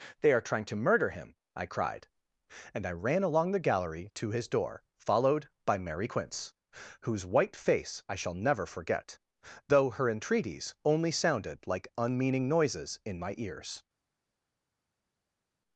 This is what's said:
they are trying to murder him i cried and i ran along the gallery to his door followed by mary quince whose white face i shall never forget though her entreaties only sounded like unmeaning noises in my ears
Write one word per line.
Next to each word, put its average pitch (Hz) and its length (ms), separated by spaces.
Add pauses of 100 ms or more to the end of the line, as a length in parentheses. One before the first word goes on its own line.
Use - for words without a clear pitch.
(200)
they 151 100
are 120 100
trying 110 240
to - 100
murder 139 360
him 73 240 (200)
i 92 120
cried 57 400 (680)
and 101 140
i 90 40
ran 113 300
along 175 300
the 202 80
gallery 92 560
to 110 160
his 117 160
door 110 340 (160)
followed 135 500 (160)
by 107 140
mary 90 300
quince - 480 (480)
whose 104 240
white 123 280
face - 540
i 101 80
shall 92 180
never 101 320
forget - 520 (500)
though 139 220
her 123 200
entreaties 110 640 (120)
only 160 260
sounded 107 560
like 95 300
unmeaning 127 500
noises 143 560
in 92 160
my 185 180
ears 92 460 (1900)